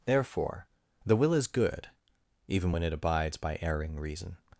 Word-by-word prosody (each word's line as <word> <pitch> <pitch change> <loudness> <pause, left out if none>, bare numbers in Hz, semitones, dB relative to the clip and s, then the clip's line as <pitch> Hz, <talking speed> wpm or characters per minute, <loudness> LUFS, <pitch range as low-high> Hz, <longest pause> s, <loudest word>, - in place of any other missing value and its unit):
Therefore 130 +1 0 0.4
the 110 - +6
will 150 +8 +5
is 145 -6 +3
good, - - 0 0.6
even 90 -2 +1
when 85 0 0
it 85 -1 0
abides 80 0 0
by 75 -1 -5
erring 80 -1 -3
reason. 85 +4 -8
85 Hz, 155 wpm, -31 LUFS, 80-110 Hz, 0.6 s, the